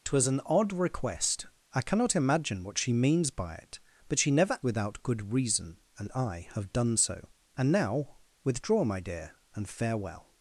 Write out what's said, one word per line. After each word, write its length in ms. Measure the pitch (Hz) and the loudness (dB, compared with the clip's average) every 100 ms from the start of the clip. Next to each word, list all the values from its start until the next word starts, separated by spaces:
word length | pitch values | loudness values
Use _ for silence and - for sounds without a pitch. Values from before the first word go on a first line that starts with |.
'Twas 240 | - 139 131 | 2 2 2
an 140 | 135 | 0
odd 280 | - 170 214 | 2 2 2
request. 720 | 180 180 - 120 85 - - - _ _ | 0 -2 -2 -6 -2 -2 -2 -8 _ _
I 80 | 131 | -4
cannot 340 | - 208 247 | 0 2 2
imagine 480 | 175 135 160 147 98 | 2 4 2 0 -6
what 140 | 92 - | -4 -4
she 140 | - | 2
means 380 | 120 131 165 135 | 4 4 4 2
by 240 | - 85 | -2 -8
it; 240 | 80 - - - _ - | -8 -16 -20 -20 _ -2
but 100 | 143 | 0
she 100 | 151 | 4
never 280 | 143 190 262 | 4 4 2
without 400 | 127 110 104 - | 0 0 -2 -4
good 300 | - 113 104 | -4 -4 0
reason, 480 | 127 120 - 85 82 _ - | 0 2 -2 -4 -16 _ -12
and 140 | 104 | -6
I 340 | 131 123 87 - | -2 -2 -4 -6
have 180 | - 95 | -6 -4
done 260 | 123 120 113 | 0 2 2
so. 320 | - 90 - _ _ - | 0 -4 -12 _ _ -2
And 160 | 131 | 2
now, 460 | 196 117 131 139 - - _ | 2 2 -2 -4 -12 -20 _
withdraw, 400 | 135 123 - 220 | -4 -4 0 2
my 160 | 127 95 | 2 -2
dear, 360 | 92 85 80 - _ | -4 -8 -10 -16 _
and 140 | - 101 | -8 -8
farewell." 600 | - 117 113 95 80 - _ | -2 -2 0 -4 -10 -18 _